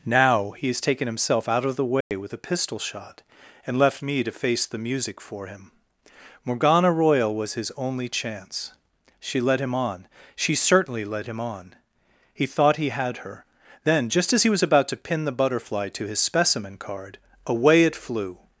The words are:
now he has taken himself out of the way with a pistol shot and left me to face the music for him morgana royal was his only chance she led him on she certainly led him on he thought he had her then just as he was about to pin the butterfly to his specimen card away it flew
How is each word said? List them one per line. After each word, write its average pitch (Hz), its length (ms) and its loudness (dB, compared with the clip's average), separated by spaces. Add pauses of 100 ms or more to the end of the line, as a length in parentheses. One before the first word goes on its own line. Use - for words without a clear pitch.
now 117 460 4
he - 160 -4
has 123 140 -2
taken 135 260 0
himself 113 400 0
out 120 180 0
of 135 100 -2
the 135 100 0
way 127 300 -2
with 98 180 -10
a - 140 -14
pistol 170 320 -4
shot - 420 -12 (460)
and 127 100 -2
left 135 240 2
me 139 220 -2
to 113 80 -2
face 120 340 -2
the 117 140 -8
music 117 420 -4
for 101 240 -12
him 98 260 -16 (720)
morgana 156 480 4
royal 151 440 4
was 107 180 -4
his 110 240 -6
only 127 320 -6
chance - 640 -8 (460)
she - 200 -4
led 131 220 2
him 127 140 -4
on 104 320 -4 (280)
she - 200 -2
certainly 135 500 2
led 107 220 -6
him 113 120 -8
on 113 360 -10 (580)
he 131 140 -2
thought 151 300 4
he 151 120 -2
had 123 280 -6
her - 280 -16 (380)
then 151 260 2
just 175 240 0
as 240 80 4
he - 80 2
was 202 140 2
about 143 240 4
to 123 100 -6
pin 156 280 -4
the 143 60 -2
butterfly 120 580 -2
to 104 180 -8
his 104 120 -2
specimen 107 580 0
card 98 420 -12 (260)
away 143 380 6
it 160 120 2
flew 101 460 -6 (200)